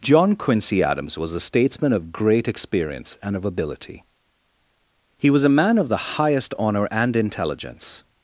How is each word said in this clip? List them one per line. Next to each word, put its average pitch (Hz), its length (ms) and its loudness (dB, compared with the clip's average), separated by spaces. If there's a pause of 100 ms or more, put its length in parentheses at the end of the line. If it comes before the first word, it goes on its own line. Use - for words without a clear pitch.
John 175 340 4
Quincy 107 460 0
Adams 71 340 -2
was 80 160 -4
a 85 80 -4
statesman 131 540 0
of 82 180 -4
great 110 360 2
experience 78 720 -4
and 101 140 -6
of 92 100 -6
ability. 87 580 -6 (1120)
He - 140 2
was 143 160 4
a 143 40 6
man 170 280 4
of 151 140 0
the - 260 -2
highest 151 420 0
honor 104 320 0
and 117 240 0
intelligence. 82 880 -4 (200)